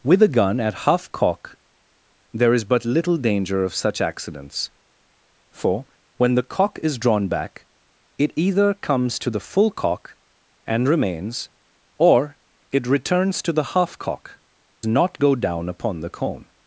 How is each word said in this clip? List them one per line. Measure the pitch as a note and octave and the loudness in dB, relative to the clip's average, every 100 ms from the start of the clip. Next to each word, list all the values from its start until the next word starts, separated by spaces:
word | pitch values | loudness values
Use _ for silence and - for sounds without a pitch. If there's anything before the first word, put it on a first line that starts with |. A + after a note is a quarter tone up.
With | B2+ F#3+ | 4 4
a | G#3 | 6
gun | B2 G2 A2+ | 4 2 0
at | A2 - - | -2 0 0
half | F3 - | 0 -2
cock | - F#2+ E2+ - - _ _ _ _ _ _ _ | 0 0 0 -12 -20 _ _ _ _ _ _ _
there | A2+ A#2+ | 0 2
is | A#2+ | 2
but | G#2 B2 | 2 0
little | A#2 C#3 E3+ E3+ | 2 -2 0 0
danger | A#2 G2+ F#2 F#2+ | 0 0 -2 -2
of | F#2 | -2
such | - G#2+ - | -2 -4 -2
accidents; | F2 - - D2 C#2 - - _ _ _ _ _ _ _ _ | -4 -4 -12 -12 -12 -10 -10 _ _ _ _ _ _ _ _
for, | - G#2 G2+ C#3 _ _ _ | -2 -2 -2 -6 _ _ _
when | B2 | 2
the | B2 | 2
cock | - - G3+ - | -2 -2 -2 -2
is | D#3 B2+ | -6 0
drawn | A#2 G#2+ G2 | 0 2 0
back, | E2 D#2 - _ _ _ _ _ - | -4 -6 -12 _ _ _ _ _ -4
it | C#3+ | -2
either | - F3+ F#3 G3+ | 0 0 2 0
comes | G3+ - C3 B2 - | 0 -2 0 0 -2
to | - | -4
the | A2 | -4
full | - - A3 | -2 0 2
cock, | - F2+ F2+ - - _ _ _ _ - | 0 -2 -2 -8 -20 _ _ _ _ -4
and | A#2 B2+ | 0 2
remains, | D#3+ G2+ E2 G2+ B2 - _ _ _ _ _ | 2 0 -2 -6 -10 -14 _ _ _ _ _
or | F3 B2+ D3 - _ _ _ | 4 4 2 -10 _ _ _
it | C3+ A#2+ | -4 0
returns | C#3 - F3+ F#3+ - | -2 2 0 0 -2
to | - | -2
the | D#3 C3+ F#3 | -2 0 -2
half | F3 - | -2 -4
cock, | - - - - _ _ _ _ A2 | -8 -8 -12 -20 _ _ _ _ 0
not | A#2+ F3+ - | 2 0 2
go | C#3+ | 2
down | C3 F#2+ E2+ E2+ | 2 -2 -2 -6
upon | F2+ A2+ E2+ | -4 -4 -4
the | E2 | -8
cone. | - B2+ C#2 B1 _ | -6 -6 -6 -16 _